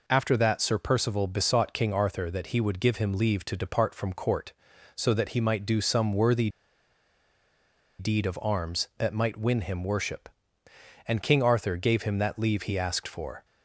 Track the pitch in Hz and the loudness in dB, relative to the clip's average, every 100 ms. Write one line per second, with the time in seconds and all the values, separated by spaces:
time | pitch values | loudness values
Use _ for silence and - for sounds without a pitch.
0 | _ 131 - 120 113 104 - 107 - 127 | _ 0 2 2 4 2 0 -2 0 0
1 | - 101 98 98 - 120 110 - 113 98 | 0 -2 -2 0 0 2 0 -2 0 2
2 | 104 - 85 90 85 120 104 92 123 110 | 0 -2 -4 -4 -2 0 0 2 0 2
3 | 104 95 113 101 - 95 95 - 113 - | -2 0 0 0 -2 -6 -4 0 0 -2
4 | 98 92 - 87 - _ _ - - - | -6 -4 -2 -2 -4 _ _ -20 -20 -4
5 | - 107 101 120 113 110 104 110 - 117 | 0 0 0 0 0 0 0 0 0 0
6 | 110 101 117 120 110 - _ _ _ _ | 0 2 2 2 0 -4 _ _ _ _
7 | _ _ _ _ _ _ _ _ _ - | _ _ _ _ _ _ _ _ _ -6
8 | 98 107 98 90 107 101 85 85 - _ | 0 2 0 -2 -2 -2 -2 -4 -6 _
9 | 110 107 113 107 113 123 87 90 92 104 | -2 0 -2 0 0 0 -2 -4 -2 -2
10 | - 78 - _ _ _ _ - - - | -4 -8 -14 _ _ _ _ -20 -20 -16
11 | - 117 - 143 120 120 104 87 117 113 | -4 -2 4 4 6 2 0 0 2 2
12 | - 101 104 - 110 104 - 98 90 - | 0 0 0 0 0 0 -2 -2 -2 -4
13 | - - 73 - _ _ | -8 -10 -10 -10 _ _